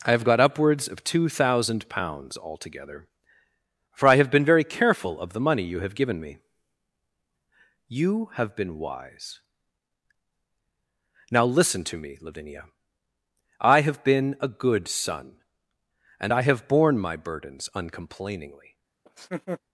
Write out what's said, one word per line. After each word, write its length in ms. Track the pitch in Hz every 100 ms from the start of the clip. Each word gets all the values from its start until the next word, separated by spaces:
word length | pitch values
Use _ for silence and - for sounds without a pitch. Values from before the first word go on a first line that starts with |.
I 80 | -
have 120 | 120
got 160 | 117 117
upwards 480 | 139 147 151 143 -
of 160 | -
two 260 | - 165 165
thousand 580 | - 131 120 117 110 -
pounds 480 | - 87 73 67
altogether; 720 | - 80 78 82 69 71 73 80 _ _ _ _ _ _ _ _
for 140 | - 135
I 80 |
have 160 | 131 135
been 120 | 147
very 200 | 147 165
careful 580 | 147 - 240 - 92 80
of 120 | 87
the 100 | 113
money 180 | 147 135
you 200 | 87 87
have 120 | 98
given 260 | 104 131 87
me." 200 | 78 73 _ _ _ _ _ _ _ _ _ _ _ _ _ _ _
"You 440 | 120 175 214 220
have 220 | - 110
been 240 | 104 92 78
wise. 640 | 78 64 65 - - - _ _ _ _ _ _ _ _ _ _ _ _ _ _ _ _ _ _ _
Now 160 | 120
listen 380 | 120 135 180 95
to 160 | 80 85
me, 180 | 73 69
Lavinia. 500 | 80 78 76 71 78 _ _ _ _ _ _ _ _ _
I 200 | 117 143
have 240 | 147 135
been 320 | 135 135 135 139
a 60 | 139
good 400 | 107 127 107 85
son, 520 | - - 78 - _ _ _ _ _ _ _ _ _
and 120 | 101
I 120 | 120
have 260 | 127 123 -
borne 300 | 143 156 123
my 180 | 92 80
burdens 500 | 82 80 71 67 -
uncomplainingly. 1040 | 98 85 - 85 - 98 98 73 71 _ _ _ _ _ _ - 185 - 175 _